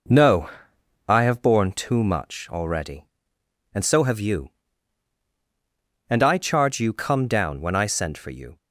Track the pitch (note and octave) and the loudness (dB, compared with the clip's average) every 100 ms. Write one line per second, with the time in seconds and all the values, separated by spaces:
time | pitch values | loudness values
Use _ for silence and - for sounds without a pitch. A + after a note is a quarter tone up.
0 | - B2+ D3 F2+ - - _ _ _ _ | 4 6 6 4 -2 -18 _ _ _ _
1 | - A2+ A#2+ A#2+ B2 A2 F#2+ - - A#2 | 0 2 2 0 2 4 2 -4 -2 0
2 | G#2+ E2+ - - - E2+ E2 E2 D2 C#2+ | 0 -2 -4 -16 -10 -8 -4 -4 -6 -14
3 | _ _ _ _ _ _ _ G2+ - D#3 | _ _ _ _ _ _ _ -6 0 2
4 | C3 A2 G#2 F#2 C#2 _ _ _ _ _ | 2 -2 -2 -4 -6 _ _ _ _ _
5 | _ _ _ _ _ _ _ _ _ _ | _ _ _ _ _ _ _ _ _ _
6 | _ A#2 C3+ F3+ - D#3 C#3 - A#2 - | _ 2 2 2 0 0 0 0 -4 -4
7 | - C#3 B2+ A2+ E2+ C#2+ E2 F#2+ G#2 - | -2 -2 0 0 -2 -4 -2 -2 0 -2
8 | E2+ D2 - C2 B1 - _ | -4 -6 -14 -14 -16 -20 _